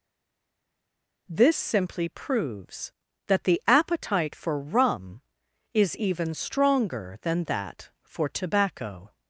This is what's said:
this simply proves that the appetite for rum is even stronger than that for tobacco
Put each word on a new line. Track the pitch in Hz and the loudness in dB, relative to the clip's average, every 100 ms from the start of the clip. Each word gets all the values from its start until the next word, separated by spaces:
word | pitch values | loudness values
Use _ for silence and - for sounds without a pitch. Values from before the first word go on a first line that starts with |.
| _ _ _ _ _ _ _ _ _ _ _ _ _ | _ _ _ _ _ _ _ _ _ _ _ _ _
this | 165 262 - | 4 6 6
simply | - 208 185 - 170 | 0 0 -2 -4 -6
proves | - - 254 147 101 - - - _ _ _ - | -6 -2 -2 -2 -6 -12 -14 -14 _ _ _ 0
that | - | 0
the | - 175 - | 4 2 4
appetite | 254 - 339 - 196 156 | 4 4 -4 0 0 -2
for | - - 147 | -4 -4 -4
rum | 143 214 262 113 92 98 _ _ _ _ _ | 0 2 2 0 -8 -14 _ _ _ _ _
is | 220 196 - | 2 2 0
even | 202 175 165 | -2 -2 -4
stronger | 160 - 277 277 277 208 117 92 95 | -4 -6 2 2 4 0 -4 -8 -6
than | 165 170 | -2 0
that | 160 113 98 - - _ | 0 -4 -4 -12 -20 _
for | _ - 147 | _ -4 -4
tobacco | - 170 202 196 - 113 92 98 _ | -2 -2 0 0 -2 -8 -8 -16 _